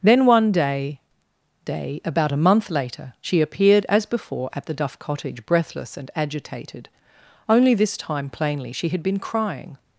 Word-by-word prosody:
Then 240 +6 +7
one 225 -3 +6
day 140 -5 -1 0.6
day, 140 - -6
about 165 -2 0
a 140 - -1
month 195 +6 +4
later, 130 -3 -5
she 175 - +1
appeared 200 +5 +4
as 210 +1 +2
before 130 - -5
at 140 - -8
the 155 - -5
Duff 145 -2 -5
cottage, 145 -6 -7
breathless 170 +2 -1
and 140 0 -11
agitated; 150 -1 -7 0.6
only 245 +3 +6
this 210 -2 +1
time, 145 -3 -5
plainly, 145 -5 -4
she 165 +6 -3
had 170 0 -4
been 195 +1 -1
crying. 205 -8 -4
160 Hz, 160 wpm, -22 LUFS, 140-205 Hz, 0.6 s, Then